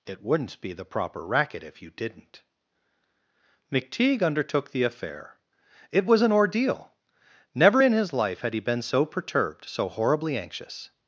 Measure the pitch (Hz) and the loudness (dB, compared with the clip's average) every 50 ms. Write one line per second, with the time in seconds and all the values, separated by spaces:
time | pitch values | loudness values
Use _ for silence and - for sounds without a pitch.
0 | _ - 95 - - 110 147 165 135 101 - _ - 95 87 87 90 _ - 110 | _ -14 -14 -10 -4 -2 -2 -2 -2 -6 -10 _ -12 -12 -10 -10 -14 _ -4 -4
1 | 90 87 - 80 78 90 113 139 147 - - 85 78 76 _ - 87 85 _ - | -4 -4 -6 -10 -6 0 0 0 0 0 -6 -14 -14 -14 _ -16 -20 -18 _ -8
2 | 113 113 - 87 - _ - - _ _ _ _ _ _ _ _ _ _ _ _ | -8 -8 -8 -12 -20 _ -20 -20 _ _ _ _ _ _ _ _ _ _ _ _
3 | _ _ _ _ _ _ _ _ _ _ _ _ _ _ 143 131 - - - - | _ _ _ _ _ _ _ _ _ _ _ _ _ _ -2 -2 -2 -2 -2 0
4 | 240 269 277 226 185 160 147 151 147 - - 147 139 - - 131 123 120 - - | 0 0 2 2 0 0 0 -2 -4 -2 -2 -4 -4 -2 -2 0 0 0 -2 -6
5 | - 80 71 71 - - - _ _ _ _ _ _ _ _ - - _ - 190 | -10 -10 -10 -12 -16 -18 -20 _ _ _ _ _ _ _ _ -20 -18 _ -2 0
6 | 190 190 233 208 233 226 208 208 202 196 160 220 262 262 - - - - _ _ | 4 4 4 4 6 4 4 4 4 2 2 0 0 0 -2 -4 -10 -20 _ _
7 | _ _ _ _ _ _ _ _ _ _ _ 123 151 202 208 262 269 262 226 220 | _ _ _ _ _ _ _ _ _ _ _ 6 6 6 8 8 4 4 4 2
8 | 208 170 - 127 110 98 92 - - 117 110 110 98 120 120 120 117 - - 127 | 0 0 0 0 0 0 -2 -4 -4 -4 -4 -2 -2 -2 -2 -2 -2 0 2 2
9 | 151 151 - 185 - - - 143 104 80 76 _ - - - - 104 92 - 113 | 2 2 -2 -8 -8 -2 0 0 0 0 -4 _ -16 -10 -4 -4 -4 -2 -2 0
10 | 110 123 147 151 156 160 139 107 87 90 - - - - - - - - _ _ | 2 2 2 0 0 -4 -4 -6 -6 -8 -12 -14 -14 -14 -16 -16 -16 -20 _ _
11 | _ | _